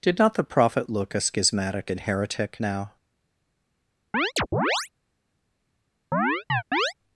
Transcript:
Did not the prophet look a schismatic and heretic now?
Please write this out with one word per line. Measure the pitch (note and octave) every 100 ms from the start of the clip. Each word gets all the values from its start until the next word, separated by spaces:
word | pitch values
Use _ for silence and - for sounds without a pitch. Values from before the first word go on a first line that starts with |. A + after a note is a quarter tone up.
Did | F#3 F3
not | A3
the | -
prophet | D3 - A#2 - A#2
look | G#2+ G2
a | G2+
schismatic | - - F#2+ G2+ G2 G2 -
and | F#2
heretic | - G2 G#2 - G#2 -
now? | G#2+ G2 G2+ _ _ _ _ _ _ _ _ _ _ _ _ A#4 F#4+ - - C#5 - F5 - _ _ _ _ _ _ _ _ _ _ _ _ - - - - - - - B4+ - _